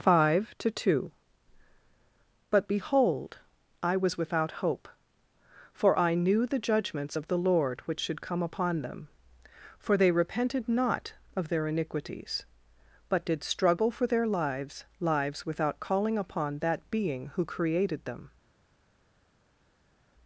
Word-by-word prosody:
Five 175 +3 +5
to 230 - 0
two - - +1 1.4
But 205 -2 +4
behold, 225 +7 +2 0.5
I 175 +2 +2
was 185 -1 +1
without 160 -1 -1
hope, - - -1 0.9
for 200 -3 +4
I 170 -1 +3
knew 195 +7 +3
the 270 - 0
judgments 200 - -1
of 155 0 -4
the 180 - +1
Lord 170 -8 +2
which 160 -1 -5
should 160 -1 -3
come 175 -1 -3
upon 175 -1 -1
them; 150 +1 -10 0.7
for 205 - +2
they 190 -2 +6
repented 235 +9 0
not 245 +1 0 0.2
of 180 -5 -3
their 160 -2 0
iniquities, 155 -1 -4 0.6
but 180 -3 +1
did 160 -3 -1
struggle 185 +6 +3
for 245 +1 0
their 230 -1 +2
lives 145 -9 -2 0.2
lives 145 -4 0
without 155 -2 -2
calling 210 +3 0
upon 150 -7 -3
that 165 0 -2
Being 160 - -3
who 180 - +1
created 170 0 -1
them. - - -10
175 Hz, 130 wpm, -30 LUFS, 155-205 Hz, 1.4 s, they